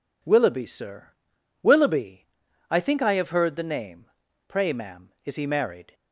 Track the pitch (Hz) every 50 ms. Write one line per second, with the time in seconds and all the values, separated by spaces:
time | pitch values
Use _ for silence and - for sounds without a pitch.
0 | _ _ _ _ _ 156 202 240 240 190 123 131 120 - - - 120 101 101 101
1 | - _ _ _ _ _ _ _ _ _ _ _ - 202 277 311 311 220 160 143
2 | 113 95 95 _ _ _ _ _ _ _ _ _ _ _ 160 175 180 - 294 277
3 | 269 214 202 190 175 143 165 175 170 165 147 165 165 165 151 131 107 95 85 87
4 | 90 _ _ _ _ _ _ _ _ _ - 196 196 175 135 120 110 98 90 87
5 | 90 _ _ _ _ 147 131 151 147 143 147 147 131 95 87 90 87 _ _ _
6 | _ _